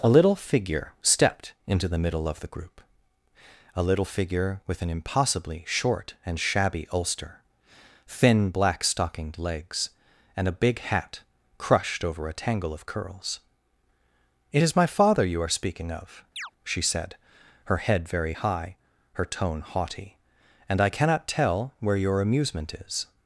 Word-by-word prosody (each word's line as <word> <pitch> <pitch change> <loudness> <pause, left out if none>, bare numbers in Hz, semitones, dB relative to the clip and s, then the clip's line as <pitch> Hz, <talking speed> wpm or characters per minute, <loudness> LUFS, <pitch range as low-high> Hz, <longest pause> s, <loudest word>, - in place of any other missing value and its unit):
A 115 +4 +8
little 195 +5 +9
figure 95 - -2
stepped - - +5
into 95 -1 +1
the 85 -2 -2
middle 80 -1 -1
of 75 - -5
the - - -12
group - - -14 0.9
a 90 - 0
little 95 +2 +2
figure 95 0 -2
with 95 - -5
an 85 - -2
impossibly 85 - -1
short - - 0
and 85 -2 -5
shabby 95 -4 +1
ulster, 90 -1 -3 0.6
thin 110 -6 +5
black 95 -2 +1
stockinged 80 -3 0
legs, 85 -1 -3 0.4
and 95 -1 -1
a 90 0 -3
big 120 0 +3
hat - - -3 0.4
crushed - - +2
over 80 -2 -4
a 80 - -7
tangle 95 -4 -3
of 75 - -14
curls. 95 0 -6 1.1
"It 145 - +5
is 165 -1 +4
my 175 -1 +7
father 205 - +5
you 85 -2 -1
are 80 0 +1
speaking 85 +1 -6
of," 80 - -12 0.4
she - - -2
said, - - 0 0.5
her - - +1
head 85 - +1
very 80 -2 -2
high, 95 -2 -3 0.4
her - - -2
tone 80 -5 -4
haughty, - - -6 0.5
"and 100 0 +1
I 100 - +6
cannot 155 +8 +1
tell 135 -3 0
where 105 -2 +1
your 95 0 +1
amusement 105 - 0
is. - - -5
95 Hz, 150 wpm, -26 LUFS, 85-105 Hz, 1.1 s, little